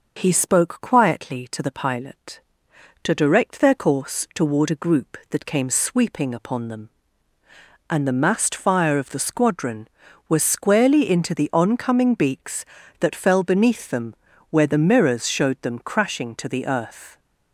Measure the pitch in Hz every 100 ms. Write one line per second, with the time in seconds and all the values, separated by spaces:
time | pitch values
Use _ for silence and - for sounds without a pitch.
0 | _ - 185 170 - 180 170 - - 247
1 | 202 147 - 127 123 - 139 - 135 123
2 | 135 - - - _ _ _ - - _
3 | - 160 147 196 - - 277 262 165 139
4 | 139 - - - 156 147 151 156 170 151
5 | - - _ 151 - 147 131 - - 247
6 | 233 - 135 120 - 123 117 110 107 _
7 | _ _ _ _ _ - - _ _ 160
8 | 139 127 160 220 - - 208 185 160 143
9 | 135 139 - - 240 180 127 110 110 _
10 | - _ _ 156 - - 196 208 254 294
11 | 254 175 165 170 - 165 185 240 - 247
12 | 254 233 143 135 - - - - - _
13 | 165 - 196 185 185 190 240 220 - 123
14 | 117 - _ _ _ 156 151 147 165 247
15 | 160 120 - - 139 131 127 120 - -
16 | 202 - 120 113 127 127 127 131 110 -
17 | - _ _ _ _